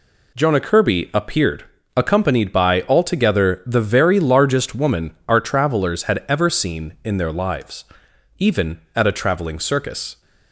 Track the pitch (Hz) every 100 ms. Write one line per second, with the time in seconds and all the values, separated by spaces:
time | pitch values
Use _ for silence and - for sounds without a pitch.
0 | _ _ _ - 156 143 - 220 165 90
1 | - 101 - 156 123 - - _ _ -
2 | - - 175 127 98 95 90 92 - 143
3 | 180 160 110 101 95 90 - 120 107 123
4 | 170 202 143 127 139 131 - 120 147 90
5 | 82 - - 113 - 139 143 117 92 87
6 | - 101 - 143 170 - 92 80 78 -
7 | 110 98 82 80 95 76 - - - -
8 | _ _ _ _ 202 131 80 82 _ 117
9 | 107 95 101 87 82 78 - 143 - -
10 | - - _ _ _